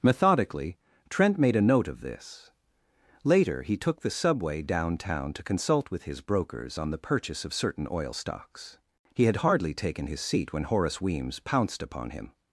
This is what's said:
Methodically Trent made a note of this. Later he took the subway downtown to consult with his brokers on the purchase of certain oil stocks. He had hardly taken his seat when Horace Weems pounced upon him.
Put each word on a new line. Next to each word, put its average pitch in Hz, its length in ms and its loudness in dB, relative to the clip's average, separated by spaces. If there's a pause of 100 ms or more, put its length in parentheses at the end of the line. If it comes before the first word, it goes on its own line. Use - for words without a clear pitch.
Methodically 120 720 2 (320)
Trent 196 280 4
made 127 180 6
a 107 60 6
note 117 260 6
of 62 140 -10
this. - 480 -12 (720)
Later 143 380 4
he 98 160 -2
took - 240 -2
the - 80 -2
subway 82 540 0
downtown 82 720 -2
to - 100 -12
consult 143 480 0
with 87 120 -6
his 69 180 -10
brokers 78 580 -2
on 78 120 -2
the 76 140 -6
purchase - 400 -4
of 78 80 -8
certain 80 380 -4
oil 71 240 -4
stocks. - 680 -12 (360)
He 123 100 4
had 113 120 4
hardly 107 380 0
taken 78 320 -4
his 73 140 -6
seat - 320 -2
when 76 120 -2
Horace 87 360 0
Weems 73 400 -4
pounced - 420 -2
upon 62 280 -8
him. 53 200 -12 (220)